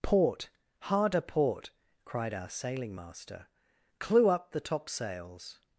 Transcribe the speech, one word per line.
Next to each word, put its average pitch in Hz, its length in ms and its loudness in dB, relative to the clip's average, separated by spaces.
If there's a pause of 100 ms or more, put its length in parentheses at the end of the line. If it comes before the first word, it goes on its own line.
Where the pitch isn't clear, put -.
"Port! - 480 4 (300)
hard 196 360 2
a 165 60 4
port!" 139 500 0 (340)
cried 113 280 -4
our 92 160 -8
sailing 127 460 -6
master. 87 540 -14 (520)
"Clew 226 280 6
up 180 240 0
the 151 80 -4
topsails! 90 1000 -8 (180)